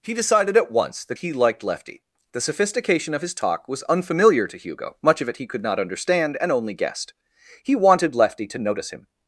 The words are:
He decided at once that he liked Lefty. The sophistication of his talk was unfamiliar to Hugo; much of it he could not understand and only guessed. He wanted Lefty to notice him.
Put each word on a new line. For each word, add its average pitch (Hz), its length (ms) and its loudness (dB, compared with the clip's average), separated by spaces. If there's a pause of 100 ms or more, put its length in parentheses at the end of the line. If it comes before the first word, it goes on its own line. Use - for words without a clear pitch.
He 226 140 -8
decided 214 420 2
at - 140 2
once 90 340 -2
that - 140 -8
he 175 160 -8
liked 120 320 2
Lefty. - 380 -8 (300)
The 120 80 -6
sophistication 180 760 -2
of 143 60 -4
his 175 140 -8
talk 85 320 -2
was 131 180 -8
unfamiliar 170 640 2
to 95 100 -14
Hugo; - 460 -10
much 156 180 4
of 123 80 -4
it 117 100 -8
he 127 80 -10
could 107 160 -6
not 104 180 -2
understand 147 600 -2
and 175 120 0
only 113 200 -2
guessed. - 420 -6 (500)
He 269 100 2
wanted 185 400 4
Lefty 110 320 2
to 131 120 -12
notice 104 320 -4
him. - 180 -18 (200)